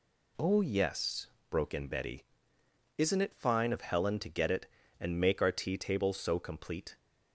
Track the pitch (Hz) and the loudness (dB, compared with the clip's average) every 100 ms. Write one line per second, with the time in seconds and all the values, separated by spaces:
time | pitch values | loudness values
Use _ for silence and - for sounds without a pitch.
0 | _ _ _ - 165 208 175 98 82 - | _ _ _ -2 2 4 4 2 2 0
1 | - - - _ _ 82 73 76 69 69 | -4 -6 -12 _ _ 0 0 -2 -4 -4
2 | 60 60 _ _ _ _ _ _ _ - | -4 -8 _ _ _ _ _ _ _ -2
3 | 156 190 196 - 127 113 117 120 - 87 | 0 2 -2 0 2 2 2 -2 0 0
4 | 98 104 85 80 80 92 - _ _ _ | 2 -2 -4 -2 0 0 -4 _ _ _
5 | 95 87 92 98 92 - - 92 - 98 | -4 2 2 4 0 0 -4 -4 -2 0
6 | 98 95 - 87 - 80 - 85 - - | 0 -2 -2 -2 -2 -12 -8 -8 -8 -20
7 | _ _ _ | _ _ _